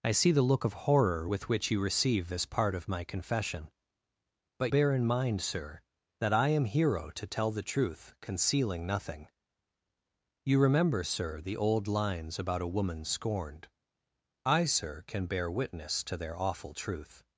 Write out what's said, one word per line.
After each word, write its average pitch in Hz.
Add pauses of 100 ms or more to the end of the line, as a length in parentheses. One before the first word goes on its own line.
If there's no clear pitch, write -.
I 113
see 175
the 143
look 131
of 104
horror 92
with 98
which 113
you 101
receive 98
this 90
part 107
of 90
my 90
confession; 92 (880)
but 127
bear 143
in 127
mind, 120
sir, 76 (400)
that 107
I 127
am 151
hero 98
to -
tell 110
the 107
truth, -
concealing 98
nothing. 82 (1120)
You 135
remember, 139
sir, 78
the 95
old 107
lines 98
about 90
a 90
woman 87
scorned? 82 (760)
I, 160
sir, 78
can 98
bear 90
witness 82
to 87
their 80
awful 90
truth." - (140)